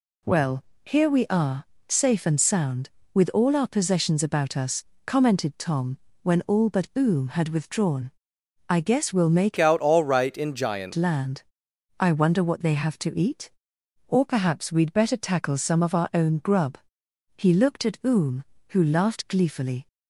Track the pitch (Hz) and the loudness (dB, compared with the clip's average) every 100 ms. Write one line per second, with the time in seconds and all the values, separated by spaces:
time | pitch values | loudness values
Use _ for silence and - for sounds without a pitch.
0 | _ _ - 175 135 131 - - - 285 | _ _ 0 2 2 -4 -10 -20 -2 0
1 | 311 277 - 185 143 135 - - - - | 2 0 0 0 0 -4 -10 -20 -6 -2
2 | 269 220 175 147 - 190 139 127 135 - | 0 0 0 0 0 0 -2 -4 -8 -16
3 | - 196 175 - 254 285 247 214 180 180 | -4 0 2 2 2 0 0 -2 0 -2
4 | - 151 151 151 135 139 131 - - - | 0 -2 0 -2 -2 -4 -6 -8 -10 -18
5 | - 269 254 190 156 - - 143 127 135 | -4 2 2 2 -2 -6 -4 -2 -4 -8
6 | - _ 175 175 - 208 226 190 170 269 | -14 _ 0 0 0 0 0 -2 -4 -2
7 | 262 151 131 165 160 160 - - 196 135 | 0 0 -2 -2 -2 -4 -6 -2 -2 -2
8 | 131 _ _ _ _ _ - 175 160 254 | -8 _ _ _ _ _ -2 -2 0 -2
9 | - 185 165 170 208 - 156 165 147 170 | 0 0 4 4 2 2 2 4 4 2
10 | 143 131 135 - 151 131 123 101 95 165 | 4 2 0 -4 -6 -4 -4 -4 -6 -2
11 | 175 147 135 131 _ _ _ _ _ _ | -2 -2 -4 -8 _ _ _ _ _ _
12 | 180 151 156 175 170 170 165 147 156 - | -2 2 2 2 -2 -2 -2 -2 -4 -6
13 | 170 165 196 - - _ _ _ _ _ | -6 -2 -2 -4 -16 _ _ _ _ _
14 | _ - 277 240 180 147 - 165 160 214 | _ 0 0 0 0 -2 -2 0 2 0
15 | 220 240 - 175 - 139 - 165 170 175 | 0 -2 -2 -4 -2 -4 0 0 0 0
16 | 170 175 160 156 - 202 139 - _ _ | 0 0 0 0 0 0 -2 -6 _ _
17 | _ _ _ _ 190 175 269 - 226 - | _ _ _ _ 2 4 2 0 -6 -4
18 | 262 233 143 127 - - _ 196 156 160 | 0 0 0 -4 -10 -20 _ 0 2 2
19 | 208 - - 190 170 - 131 127 - _ | 0 -2 -4 0 0 -2 -6 -6 -10 _